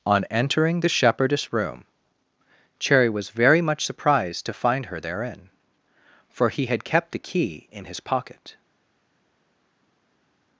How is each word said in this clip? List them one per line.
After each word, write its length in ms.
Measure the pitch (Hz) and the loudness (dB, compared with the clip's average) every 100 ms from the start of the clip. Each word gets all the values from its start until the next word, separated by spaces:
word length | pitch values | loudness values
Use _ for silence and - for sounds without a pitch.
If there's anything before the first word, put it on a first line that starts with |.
On 180 | - 101 - | 2 0 2
entering 480 | 110 135 - 160 175 | -2 0 2 2 2
the 100 | 170 | 0
shepherdess' 640 | - 120 - 131 143 - | 4 2 4 0 -2 -2
room, 320 | 113 90 62 - _ _ _ _ _ _ _ _ _ | -4 -4 -8 -18 _ _ _ _ _ _ _ _ _
Cherry 300 | - 139 120 | 2 4 4
was 200 | 104 101 | 0 -6
very 320 | 117 123 160 | 2 4 4
much 240 | 165 156 | 2 -4
surprised 600 | - - 151 139 92 85 | -6 -2 2 2 0 -6
to 80 | - | -8
find 320 | - 123 131 107 | -2 0 0 -6
her 140 | 85 | -8
therein, 480 | 80 90 123 85 92 _ _ _ _ _ _ _ _ | -6 -6 -8 -10 -20 _ _ _ _ _ _ _ _
for 180 | - 117 | 0 0
he 180 | - 123 | 0 -2
had 180 | 117 | -4
kept 260 | - 160 - | 0 -2 -2
the 80 | - | -10
key 480 | - 180 117 78 _ | -4 -2 -2 -6 _
in 140 | 107 | -16
his 140 | 87 90 | -12 -14
pocket. 560 | - 127 - - - - _ _ _ _ _ _ _ _ _ _ _ _ _ _ _ _ _ _ _ | -4 -4 -4 -20 -20 -20 _ _ _ _ _ _ _ _ _ _ _ _ _ _ _ _ _ _ _